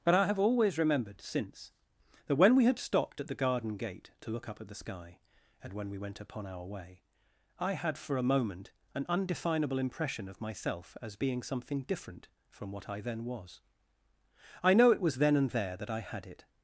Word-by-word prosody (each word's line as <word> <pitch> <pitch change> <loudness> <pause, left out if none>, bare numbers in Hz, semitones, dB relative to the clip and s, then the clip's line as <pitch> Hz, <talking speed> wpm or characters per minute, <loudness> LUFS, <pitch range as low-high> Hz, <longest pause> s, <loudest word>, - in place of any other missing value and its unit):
But 170 +1 +6
I 195 +1 +6
have 205 0 0
always 210 -4 +4
remembered 140 -11 +1
since - - -5 0.6
that 140 - +2
when 190 - +9
we 260 -2 +7
had 250 0 +4
stopped - - 0
at 145 - -5
the 135 - -5
garden 125 -5 0
gate - - -8
to 110 - -7
look 115 0 -6
up 105 - -9
at - - -11
the 105 - -13
sky, 85 -3 -11 0.4
and - - -12
when 105 -1 -6
we 100 - -7
went 100 +1 -8
upon 105 0 -10
our 90 -2 -9
way, 90 -2 -12 0.6
I 195 +2 -1
had 155 -4 -2
for 145 -4 -3
a 125 - 0
moment 115 -8 0 0.2
an 140 - -3
undefinable 165 -6 0
impression 130 -5 -3
of 95 +3 -14
myself 105 -5 -6
as 110 -3 -9
being 125 0 -2
something 135 +1 -4
different - - -7 0.2
from 100 -1 -10
what 100 -1 -10
I 100 0 -6
then 115 0 -5
was. 115 -8 -9 1.0
I 185 +1 +8
know 240 +2 +10
it - - +2
was 160 -7 +2
then 150 +2 +5
and 135 -2 +3
there 100 -6 -2
that - - -8
I 110 0 -2
had 100 - -9
it. - - -16
125 Hz, 210 wpm, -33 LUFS, 100-155 Hz, 1.0 s, know